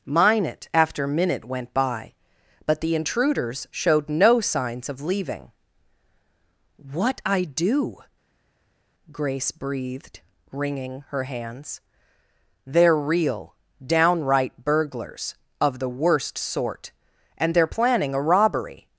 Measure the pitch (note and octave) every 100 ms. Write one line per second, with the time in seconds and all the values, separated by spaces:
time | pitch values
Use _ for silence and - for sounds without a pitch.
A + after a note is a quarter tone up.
0 | - D#3 G3 A3 D#3 - - D#3+ D#3+ -
1 | C#3+ D3+ F3+ B2 A#2 B2+ A#2+ C3+ C3 A2+
2 | B2+ _ _ _ _ _ - D#3 E3 D#3+
3 | D#3+ A#3 C#4 A3 A#2 C3 - - F3 D3+
4 | C#3+ D3+ G#3 A#3+ - D3 B2+ A#2+ - C3+
5 | D3+ G3+ D3+ F#2+ B1+ _ _ _ _ _
6 | _ _ _ _ _ _ _ _ C#3 C#3+
7 | A3 - - F#3+ F3 C3+ F3 C#4+ E3 G2
8 | - _ _ _ _ _ _ _ _ _
9 | - D3 D3 C3+ - - C#3 C#3 B2+ C3
10 | - - _ _ _ C#3 C#3+ C#3 C3 C3
11 | - C#3 C3 B2 A#2 A#2+ D3 - _ _
12 | _ _ _ _ _ _ - D3+ F3 D#3
13 | C#3+ F3 D3+ G#2+ E2 _ _ _ B2+ D#3+
14 | E3 F3 C3+ C3+ C3 - C3+ D3+ D3+ B2
15 | F#2 - - - _ _ D3 B2+ B2+ B2+
16 | E3 D3+ - - - D3+ A#2+ - - _
17 | _ _ _ _ E3 E3+ D#3+ - A#3+ A#3+
18 | C#3 C3+ D3+ F#3 G#3+ C#3+ D#2+ C2 _